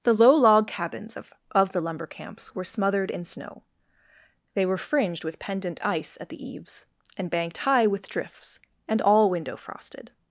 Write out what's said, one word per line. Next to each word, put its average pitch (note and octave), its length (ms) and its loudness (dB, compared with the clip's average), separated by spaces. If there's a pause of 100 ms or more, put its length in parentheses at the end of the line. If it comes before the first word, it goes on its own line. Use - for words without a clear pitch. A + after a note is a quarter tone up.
The A#3 100 4
low A3+ 220 8
log A3 320 6
cabins - 480 -8
of - 160 -12 (200)
of G3 220 2
the F3+ 80 0
lumber D#3+ 260 -6
camps - 480 -14
were F#3 80 -4
smothered G3 480 -2
in F3 120 -6
snow; - 380 -10 (920)
they F#3+ 100 2
were F#3 140 0
fringed F#3+ 440 0
with D#3+ 140 -6
pendant F#3 480 -6
ice F3 340 -2
at - 100 -10
the - 140 -10
eaves, - 440 -12 (300)
and F3+ 120 -4
banked E3+ 300 -4
high C4 260 4
with G3 240 -2
drifts, - 500 -8 (280)
and A3 120 0
all G#3 300 6
window F3 260 -4
frosted. - 560 -14 (200)